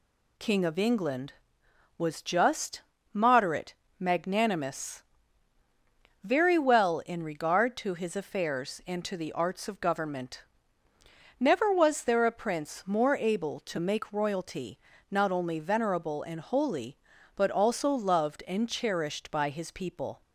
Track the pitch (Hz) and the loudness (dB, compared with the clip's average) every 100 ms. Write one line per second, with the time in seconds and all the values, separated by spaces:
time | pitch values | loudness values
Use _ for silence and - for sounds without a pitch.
0 | _ _ _ _ - 202 175 156 220 240 | _ _ _ _ 0 2 2 0 0 2
1 | 160 127 139 - _ _ _ _ _ - | 0 -4 -8 -14 _ _ _ _ _ -4
2 | 165 - - 175 220 311 - - _ _ | -4 -4 -2 4 4 2 -8 -12 _ _
3 | _ 202 233 247 190 147 - _ _ _ | _ 2 6 6 6 -2 -6 _ _ _
4 | 185 175 185 202 226 175 135 - - - | 0 0 0 0 0 0 -4 -8 -12 -12
5 | _ _ _ _ _ _ _ _ _ _ | _ _ _ _ _ _ _ _ _ _
6 | _ _ 190 269 349 339 262 240 185 156 | _ _ 0 4 6 4 6 6 6 0
7 | 135 175 160 151 160 185 247 240 208 170 | -4 -6 -6 -4 2 4 2 0 -6 -4
8 | 180 196 185 202 160 131 131 - - 180 | -6 -8 -6 -2 -2 -2 -6 -12 -8 -8
9 | 170 180 156 - 175 185 - 196 180 160 | -6 -6 -6 -2 -2 -2 -10 -4 -2 -2
10 | 156 139 127 - _ _ _ _ _ _ | -4 -6 -10 -14 _ _ _ _ _ _
11 | - _ - _ 262 370 427 370 311 294 | -20 _ -20 _ 2 4 2 4 4 2
12 | - 233 233 226 220 170 151 - - 208 | 0 2 2 0 -6 -4 -6 -12 -4 0
13 | 254 277 220 214 156 135 - - 175 214 | 2 2 0 0 -4 -8 -8 -4 -2 -2
14 | - 208 214 190 - 160 120 - _ - | -4 -4 -2 -2 -6 -10 -10 -14 _ -20
15 | _ 196 202 180 170 160 156 220 220 175 | _ 0 0 0 -2 -4 -2 0 2 0
16 | 160 147 - 165 - 262 302 160 117 - | -2 -6 -8 -10 -2 0 0 -2 -6 -14
17 | _ - - - 196 180 214 226 285 277 | _ -20 -18 -2 0 4 2 2 0 0
18 | 196 175 151 - - 190 226 - 226 175 | 2 2 2 -6 -6 -4 -4 -2 -2 -2
19 | 151 - - 156 147 143 160 - 180 - | -2 -8 -6 -2 -2 -4 -10 -8 -10 -6
20 | 123 117 _ | -8 -8 _